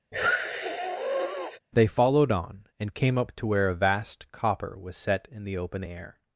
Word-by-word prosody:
They 115 -2 +7
followed 135 +6 +5
on, 100 +1 -3
and 105 -1 -6
came 130 -3 +2
up 125 - 0
to 115 - -6
where 100 -2 +3
a 90 - +1
vast 100 +4 0
copper - - -2
was 90 -2 -12
set 95 0 -1
in 105 -2 -13
the 95 -2 -5
open 90 +2 -6
air. 85 -1 -12
100 Hz, 160 wpm, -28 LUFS, 95-110 Hz, -, They